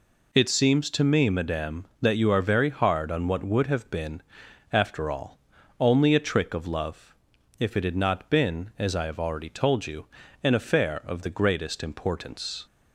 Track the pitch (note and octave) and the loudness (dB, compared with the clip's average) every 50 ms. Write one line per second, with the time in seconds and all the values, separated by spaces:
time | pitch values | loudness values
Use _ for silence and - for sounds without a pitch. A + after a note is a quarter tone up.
0 | _ _ _ _ _ _ _ C3 B2 - - - C3+ C3+ C3+ D3 C#3+ - - - | _ _ _ _ _ _ _ 2 4 4 2 2 4 4 4 2 0 -2 -2 0
1 | C#3+ C#3 D3 D#3 C#3 G#2+ F#2 F#2 E2+ E2 E2+ D#2 D#2 D#2 D#2 E2 F2 - _ _ | 2 4 4 4 4 2 2 0 0 -2 -2 -4 -4 -4 -6 -10 -12 -14 _ _
2 | - A2+ G#2+ A2 A2 G#2+ G2+ G2 F#2 G2+ G#2 A#2 C3+ D3+ C#3+ - A#2+ G2+ E2+ D#2 | 0 2 2 4 4 4 4 4 2 2 2 2 2 0 0 0 2 2 2 0
3 | D#2 D#2 E2+ E2+ F2 F2 F#2 F#2 - G2 G#2 B2 C#3 C3 C#3+ B2 - _ - E2 | -2 -4 -4 -2 0 0 -2 -2 -2 0 0 0 2 0 -2 -4 -4 _ -6 -6
4 | D#2 D#2 D#2 - _ _ - - - - - _ _ _ - G#2+ G2+ - - - | -4 -6 -8 -12 _ _ -20 -20 -20 -20 -20 _ _ _ 2 2 2 2 -4 -6
5 | D#2 D2+ C#2+ C2+ - - - _ _ _ _ - - _ _ _ B2+ A#2+ B2 C3+ | -4 -4 -4 -6 -8 -14 -18 _ _ _ _ -20 -20 _ _ _ 4 4 6 6
6 | D3 D3+ D3+ D3 D3 - - A2+ F2+ - - E2+ D#2+ F2 E2 D#2+ D#2 D#2+ - - | 6 4 4 2 0 -2 -8 -8 -8 -6 -6 -8 -6 -4 -4 -4 -4 -6 -8 -12
7 | - _ _ _ _ _ _ _ _ _ _ _ B2 G#2 - G#2 F2 F#2 E2+ F#2 | -20 _ _ _ _ _ _ _ _ _ _ _ -6 -4 -2 -2 -2 -2 -2 0
8 | F#2+ F#2+ F#2 - - _ D3+ D#3 C#3 F#2 D#2+ E2 F2+ G2+ - - G#2+ G2 F#2 F2 | 0 0 0 -2 -2 _ 2 2 2 0 -2 -6 -8 -10 -6 -4 -4 -2 -2 -2
9 | D#2+ D#2+ D#2+ F2 E2 E2 D#2+ D#2 D#2+ D#2+ _ - - C#3 C#3 A2 - - D2+ D#2 | -4 -4 -4 -4 -4 -4 -4 -6 -8 -12 _ -2 0 0 0 0 -4 -8 -12 -12
10 | - _ - - - - - _ - C#3 B2 A2 - - - D#3 A2 D#2+ D2+ - | -14 _ -20 -20 -20 -20 -18 _ 0 2 2 2 2 2 2 2 2 0 -2 -6
11 | - - F2+ F2 F2 F2 F2 - G2+ G2+ F#2 D#2+ D#2+ D2+ - - - D#2+ D2 - | -6 -8 -8 -6 -6 -8 -2 2 2 2 2 0 -4 -8 -8 -8 -8 -8 -8 -6
12 | - F#2+ E2+ - - C2 - - - - - - - _ _ _ _ _ | -4 -4 -4 -4 -8 -14 -12 -12 -10 -10 -10 -12 -14 _ _ _ _ _